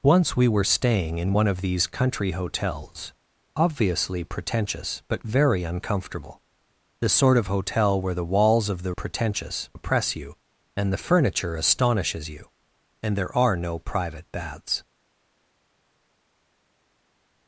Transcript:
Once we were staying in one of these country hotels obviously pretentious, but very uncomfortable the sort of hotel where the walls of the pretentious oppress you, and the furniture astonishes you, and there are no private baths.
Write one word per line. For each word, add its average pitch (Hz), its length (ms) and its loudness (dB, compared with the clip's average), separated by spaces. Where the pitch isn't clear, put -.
Once 160 320 4
we 123 120 4
were 104 160 2
staying 90 560 0
in 95 160 0
one 107 140 4
of 95 120 0
these 92 260 0
country 113 460 -2
hotels 87 800 -6
obviously 101 680 0
pretentious, - 840 -4
but 113 160 -2
very 113 400 2
uncomfortable 87 760 -4
the 113 80 2
sort 131 280 6
of 113 100 2
hotel 98 540 2
where 92 140 -2
the 87 160 -2
walls 107 380 4
of 90 140 -4
the 92 100 -2
pretentious - 800 -4
oppress - 440 -2
you, 71 200 -12
and 101 160 2
the - 140 -4
furniture 104 500 2
astonishes 87 720 0
you, 76 220 -14
and 107 140 0
there 95 180 -4
are 120 220 4
no 85 220 -4
private 85 540 -4
baths. - 520 -6